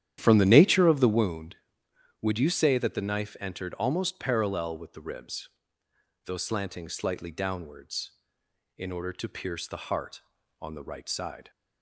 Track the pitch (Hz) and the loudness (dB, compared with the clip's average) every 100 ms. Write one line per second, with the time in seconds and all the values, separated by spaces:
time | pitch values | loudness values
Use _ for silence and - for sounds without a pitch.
0 | _ - - 110 95 120 - - 175 147 | _ 0 6 6 10 10 10 6 4 6
1 | 123 110 101 80 80 - _ _ _ _ | 4 4 0 -4 -12 -18 _ _ _ _
2 | _ _ 110 107 151 - 151 127 117 - | _ _ -2 0 0 2 2 2 0 -2
3 | 101 104 104 - 98 - 90 - 117 165 | -4 -4 -6 -8 -10 -8 -10 -4 -2 -2
4 | 185 - - 117 104 95 82 82 82 - | -4 -4 -2 0 0 -2 -4 -8 -12 -12
5 | 78 64 62 - - _ _ _ _ _ | -10 -10 -10 -12 -12 _ _ _ _ _
6 | _ _ - 90 - 107 98 - 85 - | _ _ -10 -6 -2 -2 -4 -8 -10 -4
7 | 98 92 87 80 95 92 78 71 69 - | -4 -4 -8 -6 -4 -4 -10 -16 -10 -10
8 | - _ _ _ _ _ _ - 92 90 | -10 _ _ _ _ _ _ -10 -8 -6
9 | 90 - - - 92 85 - 87 - 90 | -6 -6 -10 -8 -8 -6 -8 -10 -4 -4
10 | 67 - _ _ _ _ 78 78 71 73 | -4 -16 _ _ _ _ -10 -10 -10 -10
11 | - - 87 - - _ _ _ | -8 -6 -6 -10 -20 _ _ _